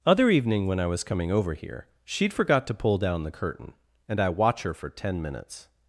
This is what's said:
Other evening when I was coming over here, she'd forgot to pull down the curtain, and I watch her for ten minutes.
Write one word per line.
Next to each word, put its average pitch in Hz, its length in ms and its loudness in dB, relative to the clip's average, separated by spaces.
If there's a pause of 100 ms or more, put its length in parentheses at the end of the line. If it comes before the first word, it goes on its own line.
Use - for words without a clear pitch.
Other 214 280 4
evening 113 340 4
when 95 140 2
I 90 80 0
was 87 160 -2
coming 87 280 -2
over 95 220 0
here, - 340 -12 (160)
she'd - 300 -2
forgot 156 340 2
to 120 60 -4
pull 107 240 2
down 90 260 0
the 78 60 -6
curtain, - 460 -8 (340)
and 104 120 -2
I 95 100 2
watch 107 340 0
her 85 100 -4
for 76 160 -10
ten 90 320 -6
minutes. - 480 -10 (180)